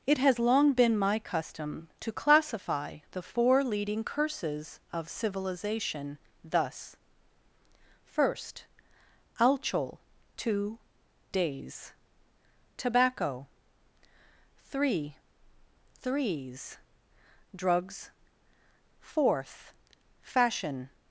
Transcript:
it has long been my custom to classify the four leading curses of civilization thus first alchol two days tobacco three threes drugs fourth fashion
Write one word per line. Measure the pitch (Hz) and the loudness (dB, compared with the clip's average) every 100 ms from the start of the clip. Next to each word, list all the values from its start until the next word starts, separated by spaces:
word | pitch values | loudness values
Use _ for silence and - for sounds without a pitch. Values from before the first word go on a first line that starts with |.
| - | 2
it | 277 | 4
has | 269 247 | 4 4
long | 233 262 294 | 4 6 6
been | 247 233 220 | 6 4 4
my | 196 214 | 2 0
custom | - 170 - - 151 151 165 _ | -2 -4 -4 -8 -8 -8 -12 _
to | - | -8
classify | - - 302 302 208 - 143 147 151 - | -2 6 6 4 -8 -4 -4 -4 -12 -10
the | 185 | -10
four | - - 240 262 | -6 2 4 4
leading | 269 208 208 214 | 2 -2 -2 -4
curses | 220 - 302 - 160 151 156 - _ | -4 -2 -2 -2 -4 -4 -8 -18 _
of | 165 160 | -6 -6
civilization | - 214 190 190 180 208 220 - 147 143 147 _ _ | -4 -4 -2 -4 -4 -4 -4 -4 -6 -8 -10 _ _
thus | 160 170 135 - - - _ _ _ _ _ _ _ _ _ _ | -2 0 0 -6 -16 -18 _ _ _ _ _ _ _ _ _ _
first | _ - 254 - - - - _ _ _ _ _ _ - | _ 2 2 0 -10 -16 -20 _ _ _ _ _ _ 2
alchol | 240 277 - 170 131 - _ _ _ - | 2 2 -2 -2 -4 -8 _ _ _ -6
two | 233 101 208 226 _ _ _ _ _ | -2 0 -2 -6 _ _ _ _ _
days | 190 170 139 131 - - - _ _ _ _ _ _ _ - | 0 0 -2 -10 -14 -18 -20 _ _ _ _ _ _ _ -6
tobacco | 247 240 254 - 165 127 139 _ _ _ _ _ _ _ - _ _ _ | 0 2 2 0 -4 -4 -12 _ _ _ _ _ _ _ -20 _ _ _
three | - 269 285 185 147 - _ _ - _ - _ _ _ | -8 -2 0 0 -4 -12 _ _ -20 _ -20 _ _ _
threes | 254 277 254 156 131 127 - - _ _ _ _ - - _ | -4 -2 -2 -4 -6 -12 -16 -18 _ _ _ _ -20 -20 _
drugs | 180 185 175 190 - - _ _ _ _ _ _ _ _ _ | -4 2 2 0 -16 -18 _ _ _ _ _ _ _ _ _
fourth | - - 269 143 139 - - _ _ _ _ _ | -6 2 2 2 -4 -18 -20 _ _ _ _ _
fashion | - 254 240 - 165 135 127 _ _ | -4 0 2 0 -6 -6 -10 _ _